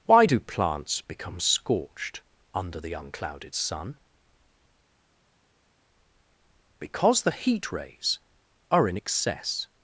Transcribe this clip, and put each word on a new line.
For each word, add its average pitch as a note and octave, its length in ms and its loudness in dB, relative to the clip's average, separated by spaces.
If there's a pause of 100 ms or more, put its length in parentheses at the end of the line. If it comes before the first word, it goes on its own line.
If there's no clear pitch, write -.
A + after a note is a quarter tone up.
Why A3+ 180 10
do C#3+ 160 4
plants D#2 600 -2
become - 380 -12
scorched - 800 -2 (320)
under F2+ 260 -6
the D#2+ 140 -8
unclouded C#2+ 600 -10
sun? F2 420 -6 (2750)
Because A3 440 2
the F3 100 2
heat - 400 -2
rays - 480 -6 (500)
are D#3+ 180 6
in F2+ 80 -2
excess. - 720 -4 (180)